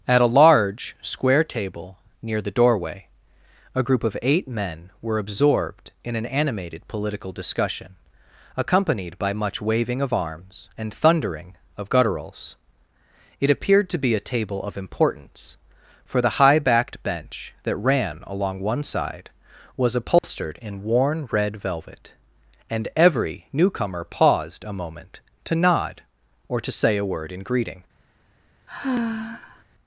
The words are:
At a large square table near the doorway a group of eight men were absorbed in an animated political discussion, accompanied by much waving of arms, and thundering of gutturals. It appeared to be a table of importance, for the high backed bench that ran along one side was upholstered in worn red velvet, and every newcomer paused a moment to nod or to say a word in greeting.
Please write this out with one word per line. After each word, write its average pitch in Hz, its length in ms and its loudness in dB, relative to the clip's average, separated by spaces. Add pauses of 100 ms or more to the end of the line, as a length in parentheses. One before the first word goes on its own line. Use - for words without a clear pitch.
At 123 140 6
a 120 160 4
large 127 640 6
square 135 420 2
table 95 560 -6 (240)
near 110 180 -2
the 98 160 -4
doorway 98 500 2 (680)
a 131 100 0
group 127 220 2
of 110 200 -2
eight 143 240 2
men 92 420 -6 (120)
were 110 180 -2
absorbed 104 720 0 (120)
in 117 120 -6
an 113 100 -4
animated 113 640 -4
political 104 440 -4
discussion, 95 680 -4 (600)
accompanied 127 640 0
by 98 120 0
much 104 300 -2
waving 113 400 0
of 135 100 -2
arms, 87 640 -6
and 110 160 -6
thundering 98 640 0 (220)
of 104 140 -8
gutturals. 101 680 0 (840)
It 139 100 2
appeared 196 380 2
to 165 100 -2
be 127 160 2
a 101 60 0
table 101 420 -4
of 101 140 -6
importance, - 800 -2 (480)
for - 160 0
the 117 180 0
high 143 220 6
backed 120 420 0
bench - 520 -8 (100)
that 110 100 0
ran 104 500 0
along 95 360 -4
one 123 240 -2
side - 460 -4 (440)
was 123 220 0
upholstered 95 640 -2
in 101 220 -10
worn 135 500 0
red 104 240 0
velvet, - 580 -8 (560)
and 113 240 -2
every 120 560 2
newcomer 107 540 0
paused 92 580 2
a 107 100 -8
moment 80 480 -10 (240)
to 165 120 -2
nod 165 460 0 (440)
or 117 140 -2
to - 100 -4
say 110 260 6
a 101 80 0
word 82 280 -4
in 92 100 -8
greeting. - 400 -4 (2000)